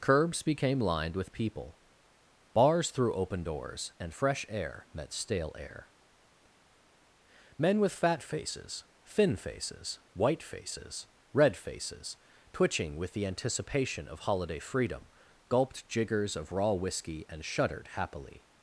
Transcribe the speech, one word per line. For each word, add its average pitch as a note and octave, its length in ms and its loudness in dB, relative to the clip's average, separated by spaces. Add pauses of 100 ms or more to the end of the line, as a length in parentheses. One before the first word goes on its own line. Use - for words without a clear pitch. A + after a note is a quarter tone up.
Curbs D#3+ 400 4
became C#3 380 2
lined E2 360 0
with - 160 -2
people. - 460 -4 (760)
Bars D#3 340 8
threw B2 240 2
open F#2 300 -2
doors D2 580 -6
and E2+ 140 -8
fresh C#3 360 0
air E2 440 -6
met D2 200 -8
stale E2 460 -4
air. - 300 -12 (1700)
Men G3 220 4
with G3 100 6
fat E3 320 2
faces, - 640 -8 (200)
thin F#3 300 4
faces, - 640 -8 (140)
white A2+ 300 2
faces, - 680 -12 (240)
red C3+ 240 6
faces, - 600 -10 (360)
twitching F2+ 440 0
with F2+ 160 -4
the G2+ 140 -2
anticipation G#2+ 800 -2
of - 140 -12
holiday F2+ 400 0
freedom, A2+ 460 -2 (420)
gulped B2+ 400 2
jiggers G#2+ 480 0
of D#2 160 -6
raw G2+ 200 4
whiskey F2 560 -2
and D#2 160 -10
shuddered - 440 -2
happily. - 600 -8 (140)